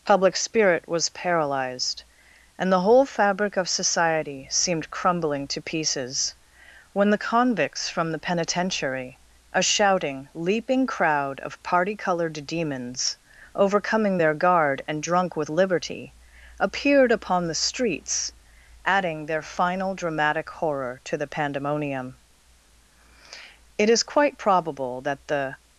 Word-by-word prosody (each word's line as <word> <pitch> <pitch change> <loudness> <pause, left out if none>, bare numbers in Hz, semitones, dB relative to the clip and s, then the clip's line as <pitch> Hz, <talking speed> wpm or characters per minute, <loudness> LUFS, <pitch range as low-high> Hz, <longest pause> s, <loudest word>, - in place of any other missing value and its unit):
Public 190 -3 +4
spirit 195 -8 +2
was 165 -2 +1
paralyzed, 140 -7 -2 0.5
and 185 +1 +1
the 185 - +5
whole 235 +8 +7
fabric 205 -5 0
of 185 -3 -1
society 160 -7 +1
seemed 165 -4 +1
crumbling 160 -7 -1
to 160 - -3
pieces, 145 -5 -1 0.6
when 200 +1 +3
the 210 - +3
convicts 240 +2 +1
from 165 -2 -2
the 155 - -4
penitentiary, 165 -6 -3 0.3
a - - +3
shouting, 180 -9 +2
leaping 230 +10 0
crowd 140 - 0
of - - -11
party 180 +4 +1
colored 165 -7 -3
demons, 135 -6 -3 0.3
overcoming 205 0 +2
their 155 -3 +3
guard, 160 -5 +3
and 150 0 -5
drunk 175 +1 0
with 155 -1 -4
liberty, 170 - -1 0.5
appeared 275 -4 +4
upon 180 -5 0
the 160 - -5
streets, 145 - -1 0.5
adding 170 -6 +1
their 155 -1 -3
final 190 +3 -2
dramatic 155 -3 -1
horror 135 -6 -5
to 165 - -4
the 145 -1 -5
pandemonium. 140 -3 -4 1.6
It 210 +1 +4
is 230 -2 +6
quite 290 -2 +2
probable 140 - 0
that 140 -1 -5
the 140 -3 -2
165 Hz, 125 wpm, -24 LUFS, 145-190 Hz, 1.6 s, whole